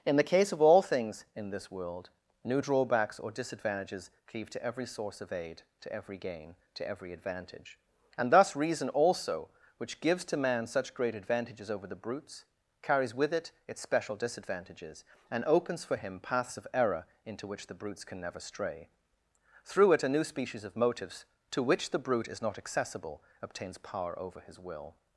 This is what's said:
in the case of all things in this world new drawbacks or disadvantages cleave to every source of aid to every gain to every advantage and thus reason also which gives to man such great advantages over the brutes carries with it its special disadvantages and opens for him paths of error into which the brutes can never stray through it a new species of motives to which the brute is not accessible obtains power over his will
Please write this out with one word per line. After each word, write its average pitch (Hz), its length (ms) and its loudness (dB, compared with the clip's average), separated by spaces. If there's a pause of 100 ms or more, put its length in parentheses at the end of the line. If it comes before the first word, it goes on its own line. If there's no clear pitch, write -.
in 147 120 2
the 143 80 6
case 196 280 4
of 156 120 2
all 165 180 12
things 120 440 -2 (100)
in 101 160 -6
this 98 180 -6
world 90 400 -6 (340)
new 127 160 2
drawbacks 131 640 2
or 107 120 -8
disadvantages 104 760 -6 (180)
cleave 110 240 -8
to - 120 -8
every 120 220 -4
source 104 340 -8
of 98 140 -8
aid 82 300 -8 (180)
to - 100 -12
every 101 260 -8
gain 85 380 -10 (220)
to - 120 -8
every 92 240 -8
advantage 90 680 -10 (360)
and 123 160 2
thus 190 240 8
reason 147 340 0
also 143 600 2 (280)
which - 220 -10
gives 180 260 0
to 160 120 -2
man 123 300 0
such - 260 -2
great 117 220 0
advantages 110 560 -4
over 98 160 -4
the 95 80 -10
brutes 120 500 -10 (380)
carries 131 320 2
with 147 180 2
it 165 180 -4 (160)
its 113 140 -10
special 110 340 0
disadvantages 92 880 -8 (280)
and 120 140 -2
opens 170 380 2
for 131 140 -4
him 95 220 -8
paths 123 380 -2
of 101 180 -14
error 98 320 2 (180)
into 104 220 -10
which 101 180 -8
the 101 80 -12
brutes 101 300 -10
can 95 160 -10
never 87 200 -6
stray 80 500 -6 (760)
through 190 280 8
it 147 100 4
a 135 60 2
new 151 140 4
species 120 400 -6
of 101 120 -10
motives 117 500 0 (240)
to 139 140 -2
which 160 260 2
the 165 100 0
brute 123 280 0
is 98 120 -10
not 107 200 -4
accessible 87 640 -6 (180)
obtains - 380 -10
power 87 400 -6
over 90 220 -8
his 82 180 -20
will 78 340 -12 (240)